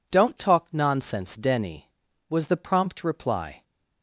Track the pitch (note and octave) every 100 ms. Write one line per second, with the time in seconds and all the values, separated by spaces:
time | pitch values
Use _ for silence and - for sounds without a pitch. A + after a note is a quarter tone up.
0 | _ F#3 A#3 - - E3+ _ D#3 C#3+ C3+
1 | - G#2+ F#2 - C3 B2 G2 D#2 _ _
2 | _ _ _ D#3+ D3+ F3 - F#3 F#3+ -
3 | E3 D3+ B2+ G2+ D#2+ C#2+ _ _ _ _